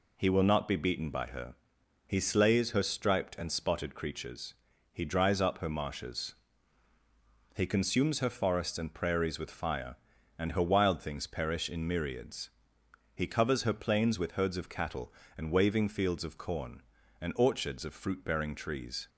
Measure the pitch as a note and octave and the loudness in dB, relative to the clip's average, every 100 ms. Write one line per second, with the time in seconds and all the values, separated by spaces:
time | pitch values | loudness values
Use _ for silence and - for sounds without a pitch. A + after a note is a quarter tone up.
0 | _ _ F#2+ F#2+ F#2+ G#2 - F#2 F2+ D2 | _ _ 4 6 6 6 4 0 2 0
1 | D#2 C2 B1 C2+ B1 - _ _ _ _ | -2 -4 -6 -8 -10 -12 _ _ _ _
2 | _ G2 - G#2 G#2 A#2 A2+ G#2 F#2+ - | _ -2 2 4 6 4 2 0 0 0
3 | G#2 F#2+ - - E2 - - E2+ D2+ - | 2 2 0 -8 -6 -4 -2 -2 -4 -6
4 | D2+ - B1+ B1 - - _ _ _ - | -6 -6 -10 -10 -14 -16 _ _ _ -6
5 | D2+ F#2 F#2+ G2 F#2 - E2 D2+ C#2+ - | 0 2 4 4 2 0 -6 -4 -6 -8
6 | B1 A#1+ - - _ _ _ _ _ _ | -10 -8 -12 -14 _ _ _ _ _ _
7 | _ _ _ _ _ - F#2+ G2 F#2+ B2 | _ _ _ _ _ -2 0 2 2 2
8 | D3+ C#3+ B2+ - F#2+ F2+ E2+ - D#2+ - | 2 0 -4 0 2 2 -2 -4 -6 -2
9 | F2 E2+ E2 D2+ D2+ - E2 D2 B1+ B1+ | 0 2 2 -2 -8 -4 -4 -2 -6 -14
10 | _ _ _ - E2 E2 F2 G2 G#2 E2+ | _ _ _ -6 -2 0 4 6 6 2
11 | D#2 D2 - - D#2 E2 - E2 E2 F2 | -4 -8 -8 -4 -2 -2 -4 -4 -2 -2
12 | D2 B1 A#1 - - _ _ _ _ - | -2 -6 -12 -14 -14 _ _ _ _ -20
13 | _ - F2+ - A#2 C3 A#2 G#2 - G#2+ | _ -6 -2 2 2 2 0 -2 0 2
14 | A2+ F#2+ E2+ - F#2+ F2+ E2 - E2 D2 | 2 2 -2 0 0 0 -8 -6 -4 -4
15 | B1 - - - D#2 F2+ G2+ A2 G#2 - | -10 -14 -20 -8 0 4 4 4 0 0
16 | F#2 E2+ D#2+ - - E2 B1 B1 _ _ | 0 0 -6 -8 -6 -4 -6 -12 _ _
17 | _ _ E2+ - B2+ A2+ D#2+ C2 D#2 - | _ _ -6 2 2 2 -6 -6 -8 -6
18 | F#2+ G2 - D#2+ D2+ D2 - C#2+ A#1+ - | -4 -4 -2 -2 -2 -6 -6 -6 -6 -10
19 | - | -12